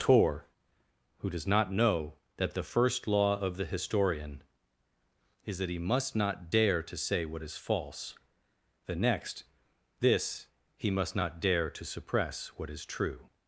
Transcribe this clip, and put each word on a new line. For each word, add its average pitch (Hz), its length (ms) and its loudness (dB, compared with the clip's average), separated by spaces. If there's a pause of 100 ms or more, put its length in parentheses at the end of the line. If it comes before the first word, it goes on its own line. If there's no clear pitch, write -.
Tor 87 440 4 (720)
who 101 100 -2
does 82 160 -6
not 98 260 2
know 95 420 0 (240)
that - 180 -4
the 90 80 -2
first 120 440 0
law 101 320 2
of 95 180 -2
the 95 80 -2
historian 80 760 -2 (1040)
is 92 140 -6
that 90 100 -2
he 87 80 -2
must 104 380 0
not 101 360 -2
dare 101 340 4
to - 140 -10
say 87 280 0
what 80 180 -6
is 76 140 -10
false: - 600 -4 (680)
the 87 80 -4
next - 480 -2 (560)
this - 480 2 (300)
he 107 120 -2
must 95 280 0
not 85 240 -2
dare 87 300 2
to - 140 -12
suppress 85 680 -4
what 76 160 -8
is 76 140 -10
true." 73 440 -4 (200)